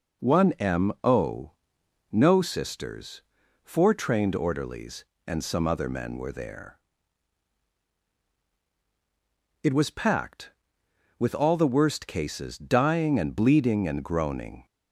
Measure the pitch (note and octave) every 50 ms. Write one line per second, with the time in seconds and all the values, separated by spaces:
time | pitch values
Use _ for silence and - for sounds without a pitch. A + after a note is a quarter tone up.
0 | _ _ _ _ - B2 D3 F3 G3 F3+ - _ G#2 G2 F2 F2 F#2+ G2+ - _
1 | - B2 B2+ A2 E2 B1 A1+ A#1 C2+ D#2 _ _ _ _ _ _ _ _ _ _
2 | _ _ - G#2 C3 E3+ F#3+ F#3+ F3 - - E2+ C2+ - - - - A#1+ G#1+ G#1+
3 | A1 - - - _ _ _ _ _ _ _ _ _ - - D#3+ F3 G#3+ G#3+ -
4 | - - B2 G#2+ G#2 G2 E2+ - D#2 F2 E2 C#2+ C2+ B1 B1 A1+ A1+ A#1 - -
5 | - _ _ _ _ - E2+ D#2+ - - - F2 E2 D#2+ E2 D2+ D2+ C2 C2 C2
6 | A#1+ A#1+ B1 B1 B1 C2+ B1 B1+ A#1 G#1+ G1+ G1+ G1+ G1+ - _ _ _ _ _
7 | _ _ _ _ _ _ _ _ _ _ _ _ _ _ _ _ _ _ _ _
8 | _ _ _ _ _ _ _ _ _ _ _ _ _ _ _ _ _ _ _ _
9 | _ _ _ _ _ _ _ _ _ _ _ _ - D3+ C3 D3 D3+ - _ -
10 | - A3+ F3 E2+ A#1+ - - - - - _ _ _ _ _ _ _ _ _ _
11 | _ _ _ _ A#2+ A#2+ - - C#3+ D#3 F3 D#3+ E3 C3+ A#2 C#3 D#3 D3+ - -
12 | - - - E2+ D2+ C#2+ - - C#2 B1+ - - D2 C2+ - B2 C3+ D3+ E3 E3+
13 | D#3+ D#3 C#3+ A2+ D#2+ C#2+ B1+ - A2 B2+ D3 D#3 B2 B2 A2 G#2 G2 D#2+ C#2+ D2
14 | C#2 - E2+ E2 D#2+ D2 C#2 B1 A#1 A1 - A#1 _ _ _ _ _ _